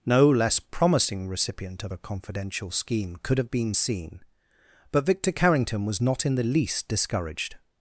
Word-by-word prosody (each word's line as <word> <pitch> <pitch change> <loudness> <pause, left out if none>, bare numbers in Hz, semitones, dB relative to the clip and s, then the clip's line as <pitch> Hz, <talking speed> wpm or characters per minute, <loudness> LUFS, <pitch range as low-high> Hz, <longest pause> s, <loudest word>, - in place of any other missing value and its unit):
No 125 +4 +7
less 115 -6 +4
promising 115 - +1
recipient 95 +1 -4
of 95 -2 -7
a 95 - -8
confidential 100 0 -8
scheme 95 -4 -3
could 130 +9 -1
have 125 -2 -2
been 115 -4 -2
seen: 95 -6 -2 0.7
but 145 -1 +1
Victor 190 0 +2
Carrington 140 -10 +2
was 105 +1 -2
not 130 +4 +1
in 135 - +1
the 125 - +1
least 140 +7 0
discouraged. 90 -7 -2
115 Hz, 160 wpm, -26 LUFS, 95-130 Hz, 0.7 s, No